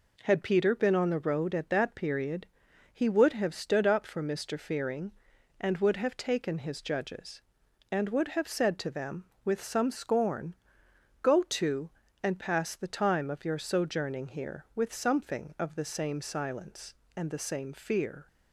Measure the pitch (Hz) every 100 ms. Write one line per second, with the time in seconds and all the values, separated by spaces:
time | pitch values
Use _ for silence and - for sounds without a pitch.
0 | _ _ - 190 - 190 185 226 202 185
1 | 180 165 151 147 170 175 160 185 226 -
2 | 165 139 139 170 - _ _ _ _ -
3 | 240 196 277 247 190 - - 202 202 214
4 | - 170 151 147 - 151 - 151 135 135
5 | 196 - _ _ _ _ 190 180 202 190
6 | 247 - - 247 - 160 139 143 - 143
7 | 127 - - - _ _ _ _ _ 196
8 | 202 240 311 330 311 - 226 170 165 143
9 | 135 160 - _ - 196 - 226 247 -
10 | - 233 220 131 151 - _ _ _ _
11 | _ _ 254 311 349 - 165 139 165 _
12 | _ _ 196 185 - 170 165 - 190 -
13 | 202 175 139 147 165 156 - 180 170 165
14 | 143 131 135 156 131 - - - 226 -
15 | 247 277 - 123 147 - 160 156 151 -
16 | 151 147 - 156 139 127 90 - - -
17 | _ - 165 147 - 143 135 139 - 214
18 | 135 143 - _ _